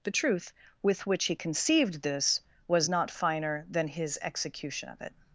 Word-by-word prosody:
The 205 Hz, -, -3 dB
truth 200 Hz, -, +1 dB, 0.3 s
with 200 Hz, -1 st, +1 dB
which 190 Hz, -3 st, +1 dB
he 175 Hz, -, +1 dB
conceived 170 Hz, -, +2 dB
this 140 Hz, -2 st, +3 dB, 0.3 s
was 170 Hz, -2 st, +5 dB
not 175 Hz, -1 st, +1 dB
finer 155 Hz, -1 st, -1 dB
than 165 Hz, -2 st, 0 dB
his 155 Hz, -1 st, -4 dB
execution -, -, -5 dB
of -, -, -16 dB
it. -, -, -11 dB
165 Hz, 170 wpm, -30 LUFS, 155-190 Hz, 0.3 s, was